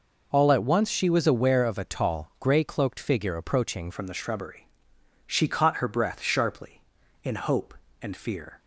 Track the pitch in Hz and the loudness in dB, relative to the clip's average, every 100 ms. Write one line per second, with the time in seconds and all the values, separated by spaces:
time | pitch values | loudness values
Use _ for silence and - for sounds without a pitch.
0 | _ _ _ 143 143 127 117 180 220 - | _ _ _ 4 4 4 4 2 0 0
1 | 180 170 156 120 131 131 120 101 92 - | 2 4 4 4 4 4 2 -2 -8 -2
2 | 98 80 78 _ 131 147 151 - 135 - | -2 -2 -8 _ 0 2 0 0 -2 -2
3 | - 123 98 82 - 135 117 95 87 - | -2 0 0 -4 0 0 0 -4 -6 -8
4 | 95 90 - 107 80 - _ _ _ _ | -8 -8 -6 -6 -8 -14 _ _ _ _
5 | _ _ - - 156 - 160 - 123 113 | _ _ -6 -2 0 2 2 2 -2 0
6 | 104 - - - 113 - - - _ _ | -2 -4 -2 0 0 -4 -20 -20 _ _
7 | _ _ 135 107 - 127 - - _ _ | _ _ -8 -6 -2 -2 -2 -20 _ _
8 | 110 92 - 92 76 - | -12 -8 -8 -8 -10 -20